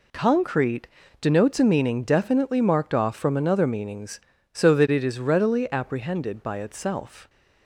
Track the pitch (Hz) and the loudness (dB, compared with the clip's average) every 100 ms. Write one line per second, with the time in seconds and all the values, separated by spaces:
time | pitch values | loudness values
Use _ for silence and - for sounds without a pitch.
0 | _ - 208 320 359 160 127 120 - _ | _ -2 0 2 0 0 0 -4 -12 _
1 | _ _ 151 160 262 - 247 156 131 120 | _ _ 2 4 4 4 2 4 2 -2
2 | 113 151 - 262 269 254 220 156 151 127 | 2 0 2 -2 0 0 2 0 0 -2
3 | 110 - 147 139 151 196 147 110 104 104 | -2 -2 -2 0 0 0 0 -2 -8 -10
4 | 107 - _ _ _ - 170 147 147 143 | -14 -18 _ _ _ 2 4 6 4 2
5 | 127 123 127 165 214 233 247 135 127 131 | -2 -4 0 0 2 -2 -2 -6 -4 -8
6 | 123 185 120 104 110 101 107 - 190 185 | -6 -6 -6 -8 -8 -8 -8 -8 -8 -8
7 | - - - _ _ _ | -10 -20 -20 _ _ _